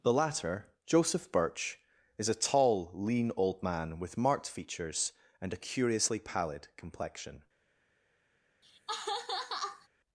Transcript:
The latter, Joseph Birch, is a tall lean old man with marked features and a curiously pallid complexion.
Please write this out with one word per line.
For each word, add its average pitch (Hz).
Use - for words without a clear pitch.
The 120
latter, 127
Joseph 165
Birch, -
is 107
a 110
tall 113
lean 117
old 95
man 82
with 87
marked 131
features -
and 92
a 87
curiously 117
pallid 80
complexion. -